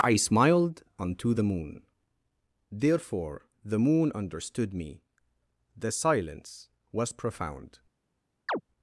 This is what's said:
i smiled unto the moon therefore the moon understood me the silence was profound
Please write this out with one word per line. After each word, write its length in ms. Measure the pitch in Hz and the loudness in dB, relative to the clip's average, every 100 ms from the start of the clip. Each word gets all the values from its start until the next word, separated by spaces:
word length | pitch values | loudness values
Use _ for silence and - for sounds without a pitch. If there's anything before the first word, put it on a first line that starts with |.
i 120 | 123 | 6
smiled 640 | 107 - 110 139 175 170 160 _ - | 4 4 6 6 6 2 -2 _ -8
unto 380 | 92 87 117 | -6 -2 0
the 100 | 113 | 2
moon 380 | 104 92 76 - _ _ _ _ _ _ _ _ _ | 0 -2 -4 -12 _ _ _ _ _ _ _ _ _
therefore 760 | 104 143 165 - 101 78 73 _ _ 104 | -2 2 0 -2 -6 -6 -10 _ _ -2
the 120 | 107 | 2
moon 360 | 131 160 156 | 4 4 2
understood 580 | 107 95 80 - - 110 | -2 -6 -8 -8 -4 -4
me 300 | 95 78 67 _ _ _ _ _ _ _ 98 | -4 -8 -14 _ _ _ _ _ _ _ -10
the 140 | 113 | -6
silence 800 | - 160 135 80 76 - - - _ _ | -2 0 0 -2 -12 -18 -20 -20 _ _
was 200 | 104 120 | -6 -6
profound 680 | - 117 - 80 67 - _ _ _ _ _ _ _ - - _ _ | -6 -8 -6 -10 -10 -18 _ _ _ _ _ _ _ -8 -8 _ _